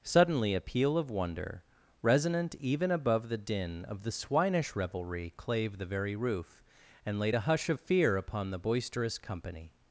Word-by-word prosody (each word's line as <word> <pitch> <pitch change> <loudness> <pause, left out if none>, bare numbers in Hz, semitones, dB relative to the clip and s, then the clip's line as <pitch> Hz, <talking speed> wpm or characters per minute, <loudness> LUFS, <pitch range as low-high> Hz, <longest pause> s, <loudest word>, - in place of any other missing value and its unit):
Suddenly 150 - +5
a 95 - 0
peal 140 +5 +2
of 155 -7 -1
wonder, 90 0 -4 0.4
resonant 170 +4 +3
even 145 +7 0
above 115 -10 +2
the 115 - -1
din 95 -5 -5
of 100 0 -9
the 115 0 -3
swinish 165 - +2
revelry, 90 -3 -5
clave 110 -4 -2
the 100 - -6
very 100 +2 -3
roof 105 -6 -4 0.4
and 105 -1 -2
laid 105 +2 +2
a 120 +4 +1
hush 160 -1 +3
of 150 - -1
fear 180 - +4
upon 95 +1 -4
the 95 - -5
boisterous 115 +2 -1
company. 85 -4 -10
110 Hz, 170 wpm, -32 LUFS, 95-140 Hz, 0.4 s, Suddenly